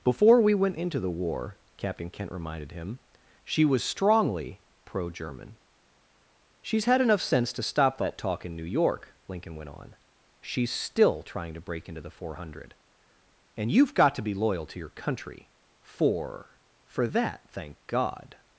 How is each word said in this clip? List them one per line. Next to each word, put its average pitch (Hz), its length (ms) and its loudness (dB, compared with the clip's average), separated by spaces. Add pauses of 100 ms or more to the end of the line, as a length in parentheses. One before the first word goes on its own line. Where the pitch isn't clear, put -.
"Before 220 380 8
we 208 140 6
went 190 220 2
into 160 220 -2
the 92 120 0
war," 82 480 -4 (180)
Captain 87 320 -6
Kent - 220 -8
reminded 80 400 -8
him, 85 280 -8 (440)
"she - 200 0
was 135 200 2
strongly 131 800 0 (200)
pro 87 280 -4
German." 78 460 -12 (1000)
"She's - 260 -2
had 247 160 4
enough 220 200 4
sense 123 320 0
to - 80 -6
stop 135 380 2
that 95 180 -2
talk 92 260 -4
in 85 120 -8
New 82 100 -8
York," 113 480 -2 (140)
Lincoln 85 280 -10
went 76 140 -12
on. - 260 -16 (460)
"She's - 300 -2
still 131 500 2
trying 85 320 -8
to 80 80 -8
break 82 260 -8
into 80 140 -10
the 80 80 -12
Four 80 280 -10
Hundred - 400 -12 (840)
and 113 140 0
you've 254 220 6
got 147 220 4
to 120 60 -4
be 101 120 -2
loyal 95 340 0
to - 120 -12
your 78 160 -10
country - 560 -8 (300)
for 82 800 -2 (240)
for 123 220 0
that, 143 440 -4
thank 76 280 -10 (100)
God!" - 480 -4 (240)